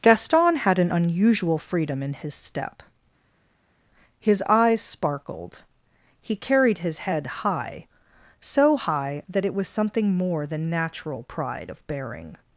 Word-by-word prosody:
Gaston 320 +10 +6
had 190 -8 +2
an 175 -1 +3
unusual 175 0 +2
freedom 155 -5 -3
in 140 +1 -5
his 145 +1 -10
step, - - -7 1.4
his 210 -3 +2
eyes 225 +1 +5
sparkled, 140 -11 -4 0.6
he 220 - -5
carried 260 -1 +3
his 165 -3 -4
head 150 - -3
high, - - -4 0.6
so 290 +1 +5
high 145 - -3
that 195 +1 -1
it 195 - -1
was 195 -1 -2
something 215 -2 0
more 175 -5 -2
than 160 +2 -4
natural 165 -3 -4
pride - - -8
of - - -15
bearing. 120 - -9
180 Hz, 135 wpm, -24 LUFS, 150-215 Hz, 1.4 s, Gaston